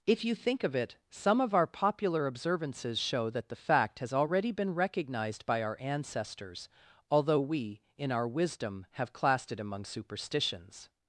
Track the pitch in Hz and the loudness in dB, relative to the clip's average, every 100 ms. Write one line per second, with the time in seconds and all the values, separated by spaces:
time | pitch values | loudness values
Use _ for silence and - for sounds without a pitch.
0 | - 220 226 220 - 262 180 131 117 - | 4 2 2 0 0 0 0 0 -2 -6
1 | _ - 196 240 254 196 160 - 196 - | _ -2 2 4 4 4 2 2 0 2
2 | 190 160 139 123 165 175 151 - 123 113 | 0 0 -2 -2 -2 -2 -2 -4 -4 -2
3 | - 131 113 117 - - - 147 110 - | 0 0 0 -2 -6 -8 4 4 4 -2
4 | 123 135 151 185 226 208 196 170 190 - | -2 0 2 2 0 -2 -2 0 0 -2
5 | 135 120 110 107 - 117 107 107 135 147 | -4 -2 -2 -4 0 0 0 -4 -4 -4
6 | 143 123 107 - 95 87 - _ - - | -2 -6 -6 -10 -12 -12 -16 _ -20 -20
7 | _ 147 147 151 139 160 107 107 _ - | _ 4 6 4 4 -2 -4 -8 _ -8
8 | 143 120 120 135 175 - 110 98 95 - | -2 0 0 0 0 -2 -6 -6 -12 -6
9 | 123 - 143 131 - 107 104 98 101 110 | -6 0 2 2 0 -6 -6 -6 -8 -10
10 | 107 104 - 147 - 92 85 - - _ | -8 -10 -4 -2 -2 -6 -14 -20 -20 _